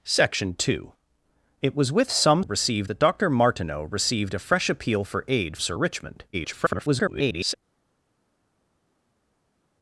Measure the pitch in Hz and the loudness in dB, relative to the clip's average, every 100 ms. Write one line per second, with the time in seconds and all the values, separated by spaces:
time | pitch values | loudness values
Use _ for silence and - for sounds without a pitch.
0 | - - 143 - 98 87 - 98 - _ | -2 0 2 0 -4 -2 0 -2 -6 _
1 | _ _ _ _ _ _ 135 143 131 175 | _ _ _ _ _ _ -2 0 0 2
2 | 262 - 156 156 190 104 - 107 101 104 | 2 2 4 4 2 -2 0 0 -2 2
3 | 156 - 190 123 120 - 80 73 80 101 | 2 4 2 6 4 4 -4 -4 -4 -2
4 | - 117 98 98 - 170 - 151 - 104 | 0 0 -2 -4 2 2 2 -2 0 0
5 | 98 98 - 131 85 80 - 90 135 - | 0 -4 -2 -2 -2 -4 -6 -2 -2 -4
6 | 73 - - 92 76 - - 90 - 127 | -12 -16 -8 -6 -6 -2 -2 0 0 0
7 | 196 - 139 85 - - _ _ _ _ | 0 -2 -4 -2 -6 -6 _ _ _ _
8 | _ _ _ _ _ _ _ _ _ _ | _ _ _ _ _ _ _ _ _ _
9 | _ _ _ _ _ _ _ _ | _ _ _ _ _ _ _ _